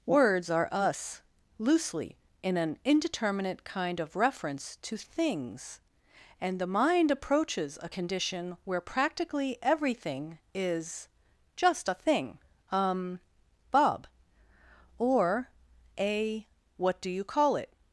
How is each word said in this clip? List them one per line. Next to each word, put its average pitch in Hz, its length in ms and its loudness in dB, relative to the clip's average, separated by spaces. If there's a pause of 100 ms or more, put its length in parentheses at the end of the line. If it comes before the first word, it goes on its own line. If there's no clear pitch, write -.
Words 202 440 4
are 165 220 2
us 190 500 -2 (380)
loosely 240 580 0 (240)
in 185 160 0
an 165 260 -2
indeterminate 208 800 0
kind 175 360 -4
of 156 160 -6
reference 175 640 -2
to - 160 -8
things, 175 840 -6 (600)
and 185 200 -4
the 180 80 -2
mind 285 440 2
approaches 269 680 -2
a 165 80 -10
condition 180 800 -6
where 180 160 -2
practically 277 800 -2
everything 165 760 0 (160)
is 170 540 -4 (480)
just - 320 2
a 180 60 -2
thing 165 440 0 (320)
um 185 480 0 (520)
bob 262 360 4 (880)
or 240 520 2 (500)
a 214 480 -2 (300)
what 180 240 0
do 190 80 -6
you 190 160 -2
call 285 320 2
it. - 160 -6 (200)